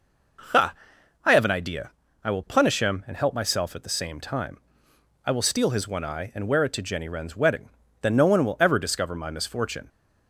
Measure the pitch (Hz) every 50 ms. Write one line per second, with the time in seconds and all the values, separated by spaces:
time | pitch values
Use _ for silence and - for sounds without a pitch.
0 | _ _ _ _ _ _ _ - - - - 196 104 - - - - - - _
1 | _ _ _ _ _ 330 262 147 110 104 95 90 87 85 85 71 53 - _ _
2 | _ _ _ _ - 110 101 95 - - - 262 285 220 - - 117 101 98 95
3 | - - - - 147 139 - 120 107 - - 101 87 85 - 85 - - - -
4 | 92 82 78 76 - - 139 131 92 - - - _ _ _ _ _ _ _ _
5 | _ _ _ _ _ - 135 123 113 - - 240 247 160 123 107 87 101 98 90
6 | 80 76 76 80 90 107 - 107 101 104 135 156 156 131 - 113 92 95 101 82
7 | 82 80 85 82 80 82 82 98 139 165 123 - - - _ _ _ _ _ _
8 | - 110 110 127 147 185 208 190 139 107 - - 165 180 151 101 87 87 - -
9 | 92 85 87 82 80 80 78 78 - - - 120 117 - - - - - _ _
10 | _ _ _ _ _